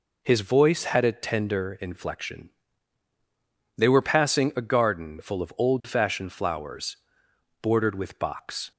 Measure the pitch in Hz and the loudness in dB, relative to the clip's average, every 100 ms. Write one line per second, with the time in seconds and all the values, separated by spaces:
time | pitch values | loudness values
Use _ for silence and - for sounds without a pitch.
0 | _ _ - 117 98 131 151 170 - 131 | _ _ 0 0 4 4 4 2 0 2
1 | 120 110 - 110 104 101 95 95 92 87 | 0 -2 -4 -2 0 -2 -4 -8 -10 -8
2 | 82 76 - 80 85 _ _ _ _ _ | -8 -8 -12 -12 -18 _ _ _ _ _
3 | _ _ _ _ _ _ _ - 117 135 | _ _ _ _ _ _ _ 2 6 6
4 | - 156 143 - 139 - 113 123 113 87 | 4 2 4 2 0 -2 0 2 2 0
5 | 82 78 - 98 82 - 123 131 - 123 | -8 -12 -6 -4 -4 0 0 0 0 0
6 | 104 - 95 - 92 80 73 64 - - | 0 -2 -8 -4 -4 -4 -8 -10 -10 -12
7 | _ _ _ _ _ _ 110 113 110 98 | _ _ _ _ _ _ 0 2 2 -2
8 | 90 - 76 73 - - - | -8 -4 -6 -6 -12 -12 -12